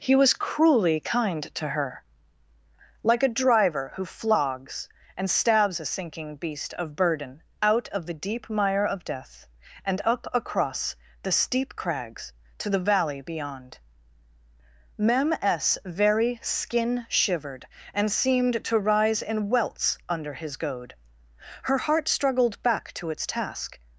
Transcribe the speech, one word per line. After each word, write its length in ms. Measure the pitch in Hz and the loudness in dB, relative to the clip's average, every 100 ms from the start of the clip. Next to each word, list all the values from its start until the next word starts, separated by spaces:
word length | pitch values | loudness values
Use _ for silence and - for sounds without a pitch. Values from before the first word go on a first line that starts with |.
He 140 | - | 4
was 180 | 269 269 | 6 6
cruelly 640 | - - - 320 254 180 156 | 2 -4 4 6 6 4 2
kind 440 | - 240 214 165 - | 0 0 0 -2 -6
to 160 | - 151 | -6 -4
her, 340 | 147 135 - _ _ _ _ _ _ _ _ - _ | -2 -4 -6 _ _ _ _ _ _ _ _ -20 _
like 180 | 214 233 | 2 4
a 160 | 262 226 | 2 2
driver 540 | 262 226 196 147 135 | 4 6 4 2 -6
who 100 | - | -6
flogs 840 | 185 - 220 170 139 131 135 - - _ - | -8 -4 2 4 2 -2 -8 -12 -12 _ -16
and 140 | - 190 | -6 -2
stabs 500 | - 240 220 208 165 | 0 4 4 4 0
a 60 | |
sinking 520 | 151 - 170 165 156 151 | -6 -6 -8 -8 -10 -6
beast 360 | 165 147 - | -6 -6 -8
of 220 | - 160 | -6 -6
burden 480 | 147 180 151 131 143 _ _ | 0 2 2 -4 -10 _ _
out 260 | 208 226 - | 2 2 0
of 180 | 190 165 | -6 -4
the 60 | |
deep 360 | 160 196 233 - | -6 -4 -6 -4
mire 380 | 214 196 196 208 | 0 0 2 0
of 160 | 185 | -2
death 420 | - 131 131 - - - - - | -6 -8 -8 -20 -20 -20 -20 -8
and 160 | - 185 | -4 0
up 220 | - 240 - | 0 -2 -2
across 600 | 240 - 190 139 - - - - - | -4 -2 -2 -2 -2 -8 -10 -20 -8
the 100 | 196 | -2
steep 440 | - - 254 269 | -2 0 -2 -4
crags 580 | - 180 143 117 117 - - - - | -6 -4 -4 -6 -10 -16 -16 -20 -8
to 140 | 214 | -2
the 100 | 190 | 0
valley 400 | 180 202 160 139 | 2 2 2 -4
beyond. 560 | 139 165 143 135 127 - - _ _ _ _ _ _ _ - - _ - | -6 -6 -6 -8 -14 -20 -20 _ _ _ _ _ _ _ -20 -20 _ 0
Mem 380 | 214 247 294 330 | 2 4 2 2
s 380 | 202 165 - - | 0 0 0 -4
very 540 | 185 165 208 214 240 233 | -6 2 2 4 0 -2
skin 640 | - - - 233 233 247 233 | -6 -6 -2 0 0 -2 -2
shivered 600 | - - 170 143 131 - - - | -2 0 -2 -4 -12 -16 -20 -6
and 180 | 208 208 | -2 0
seemed 540 | - 262 254 247 233 | 0 2 2 2 0
to 140 | - 226 | 0 0
rise 420 | 196 214 220 220 | 2 2 2 0
in 280 | - 220 202 | -2 -4 0
welts 500 | 240 160 - - - - | 0 0 -2 -4 -4 -4
under 240 | 165 151 | -4 -4
his 240 | 131 156 139 | -8 -8 -4
goad. 380 | 151 127 123 - - _ _ _ - - | -4 -4 -10 -18 -20 _ _ _ -20 -10
Her 120 | - 262 | -2 0
heart 320 | - 311 302 | 2 0 0
struggled 540 | - 277 254 240 - | 0 2 4 2 2
back 320 | 247 214 - | 0 0 -4
to 160 | - 165 | -8 -6
its 160 | 156 - | -4 -4
task. 520 | 233 170 117 - - - | -4 -6 -6 -12 -14 -20